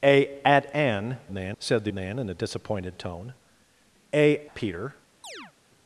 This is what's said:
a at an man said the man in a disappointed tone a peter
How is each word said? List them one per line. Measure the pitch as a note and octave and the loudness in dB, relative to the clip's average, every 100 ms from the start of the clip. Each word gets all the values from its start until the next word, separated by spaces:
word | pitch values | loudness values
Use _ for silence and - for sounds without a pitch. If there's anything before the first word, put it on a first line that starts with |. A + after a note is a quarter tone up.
a | C#3 C#3 C#3 - | 8 6 4 0
at | C#3 C#3+ - | 4 4 4
an | D3 C#3+ G#2 A2 B2+ - | -2 0 -2 -4 -10 -10
man | G2 F#2 G#2+ | -8 -8 -8
said | - A#2+ G#2 | -2 0 0
the | |
man | G2 F#2 A#2+ | -6 -6 -6
in | A2 | -8
a | |
disappointed | F2 G#2+ G2+ - G#2 F#2 F#2 | -6 -6 -8 -6 -6 -6 -10
tone | F#2+ E2+ A2 B2+ _ _ _ _ _ _ _ | -12 -12 -14 -18 _ _ _ _ _ _ _
a | D3+ D3+ D3 - | 4 4 2 -4
peter | - A2 E2+ B2 - _ _ - G#4+ A3 _ _ _ | -8 -8 -6 -10 -14 _ _ -18 -16 -18 _ _ _